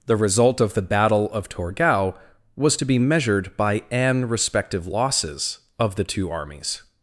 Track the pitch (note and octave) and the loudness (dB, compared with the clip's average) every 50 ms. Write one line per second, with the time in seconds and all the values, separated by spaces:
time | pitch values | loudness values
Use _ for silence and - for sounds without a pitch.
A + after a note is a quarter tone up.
0 | _ - A2+ G#2 G#2+ G2+ F#2 A#2+ A#2 B2+ B2 - A#2 G2+ - A2 F#2+ - G#2 G2+ | _ 0 2 2 4 2 4 4 4 4 4 4 0 2 2 -4 -2 0 2 2
1 | G#2+ A2 G#2+ G#2 G#2+ - - G#2+ G2 - - - F2 F2 G2 - E3 E3 C3 G2 | 4 4 4 2 2 0 -2 -6 -8 -6 -8 -8 -8 -8 -2 0 2 2 4 2
2 | G2 F#2+ F2+ - - - _ _ _ _ _ - C#3 D3+ - - C#3+ C3 C3+ A#2+ | 2 0 -2 -6 -20 -20 _ _ _ _ _ 0 0 0 2 0 0 2 2 2
3 | B2 C#3 D#3+ E3 C3 A#2 G2+ G2 F2+ F2+ - - G#2 G#2 G#2 G#2+ - - A#2+ B2 | 4 2 2 2 2 2 0 0 0 -4 -4 -2 0 0 0 -2 -4 -4 -2 0
4 | B2+ C3 B2+ B2+ B2+ A2+ A#2 A2+ - - - G#2+ - - - F#2 E2 F#2 F2+ G#2+ | 0 2 0 0 0 -2 -2 -2 -2 0 0 -2 -2 -2 -6 -6 -4 -4 -2 -2
5 | B2 C3+ C3 - - D#2 D2 C2+ - - - - _ _ _ - A#2 G#2+ F#2 - | 0 0 0 -2 -4 -4 -8 -6 -8 -8 -8 -10 _ _ _ -2 -2 -2 0 -4
6 | F#2+ - - G2+ F#2+ E2+ E2 E2 D2+ D2 D2 D2 D#2 - - - - _ _ _ | -4 -4 -2 -4 -4 -4 -4 -6 -8 -10 -14 -12 -10 -10 -10 -10 -12 _ _ _